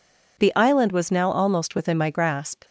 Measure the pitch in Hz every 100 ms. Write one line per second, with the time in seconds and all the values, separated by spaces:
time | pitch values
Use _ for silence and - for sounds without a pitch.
0 | _ _ _ _ 202 - 240 285 226 180
1 | 170 180 185 - 196 185 160 160 160 165
2 | 156 151 165 143 151 - -